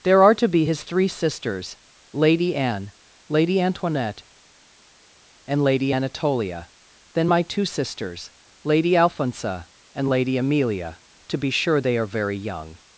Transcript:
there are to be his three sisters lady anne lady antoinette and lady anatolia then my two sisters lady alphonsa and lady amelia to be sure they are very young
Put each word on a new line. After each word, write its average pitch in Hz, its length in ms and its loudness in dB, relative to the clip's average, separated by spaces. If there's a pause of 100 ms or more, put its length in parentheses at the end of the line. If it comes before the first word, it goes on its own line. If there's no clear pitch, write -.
there 190 200 6
are 208 100 8
to 233 140 2
be 170 180 4
his 156 180 -2
three 185 260 0
sisters - 680 -4 (380)
lady 160 420 2
anne 107 360 -4 (360)
lady 165 320 2
antoinette 160 640 -2 (1200)
and 143 140 0
lady 135 320 2
anatolia 127 800 -4 (460)
then 165 140 0
my 175 160 2
two 202 220 -4
sisters - 680 -8 (340)
lady 165 320 4
alphonsa 123 720 0 (280)
and 139 140 -2
lady 131 260 0
amelia 123 640 -2 (300)
to 151 80 -4
be 135 120 -2
sure 151 300 0
they 123 160 0
are 110 240 -2
very 101 180 -2
young 85 420 -10 (180)